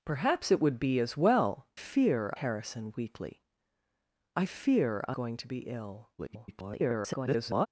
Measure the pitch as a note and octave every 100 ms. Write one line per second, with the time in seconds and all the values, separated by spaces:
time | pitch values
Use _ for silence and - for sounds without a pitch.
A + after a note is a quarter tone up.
0 | - C#3 A3+ E4+ - F#3 D3+ A#2+ C3+ B2+
1 | A#2+ - F#3 B3 G#2+ - - - - C#4
2 | B3 B2 G2+ - C3 G#2+ - A#2 A2 A2
3 | A#2 - D#2 - _ _ _ _ _ _
4 | _ _ _ - F#3 - - B3+ B2+ G2+
5 | - B2+ A#2+ A#2 A#2+ B2+ - A#2 G#2+ G2+
6 | - - - G#2 - - G2 - C#3 A2+
7 | G2+ - B2+ B2+ - G#2 C#4+